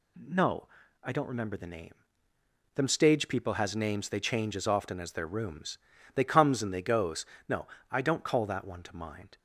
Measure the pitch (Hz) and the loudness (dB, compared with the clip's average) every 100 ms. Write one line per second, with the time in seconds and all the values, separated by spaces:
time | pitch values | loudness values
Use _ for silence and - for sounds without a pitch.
0 | _ - 120 180 151 82 - - - _ | _ -20 -4 2 4 2 -8 -20 -20 _
1 | - 135 131 123 110 98 87 82 82 - | -4 -4 -2 -4 -4 -6 -8 -12 -14 -20
2 | _ _ _ _ _ _ _ - 139 - | _ _ _ _ _ _ _ -2 0 6
3 | 156 151 - 127 120 104 101 104 107 104 | 6 6 2 -2 -2 0 0 0 0 -2
4 | - 104 - 120 110 95 107 101 - 90 | -4 -4 0 0 -2 -2 0 0 0 -8
5 | 87 - 82 104 107 73 - - _ - | -6 -6 -4 -4 -6 -8 -12 -14 _ -20
6 | - - 131 160 147 120 104 92 92 113 | -6 -2 6 6 6 4 -2 -4 0 2
7 | 90 80 - - - 104 - - _ 123 | 0 -4 -10 -16 -6 -6 -6 -20 _ -2
8 | 131 175 - 131 101 95 95 90 87 87 | 0 0 0 0 0 -4 -6 -14 -14 -10
9 | 80 80 98 - | -10 -12 -20 -20